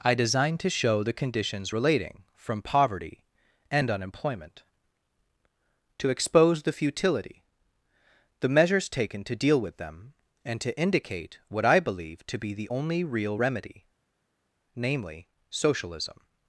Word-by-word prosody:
I 125 0 +5
designed 130 +7 +2
to 190 - +1
show 110 - +2
the 115 +2 -2
conditions 110 -7 -3
relating 120 -3 +1
from 110 -3 -6
poverty 130 -7 +1 0.5
and 140 -4 +2
unemployment: 95 -1 -6 1.3
to 135 - 0
expose 160 +5 +5
the 155 - +1
futility 155 +5 -1 1.0
the - - +1
measures 175 +8 +5
taken 100 -1 -4
to 120 - -5
deal 140 +5 +4
with 105 - -6
them 85 - -14 0.3
and 115 -2 -5
to 120 +6 -4
indicate 150 - -1
what 110 +2 -3
I 185 - +8
believe 85 - -8
to - - -5
be 105 -2 -6
the 105 +1 -8
only 160 +8 -2
real 105 -8 -3
remedy, 125 +2 -3 0.9
namely 120 - -4 0.2
Socialism. 90 - -2
120 Hz, 130 wpm, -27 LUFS, 105-145 Hz, 1.3 s, I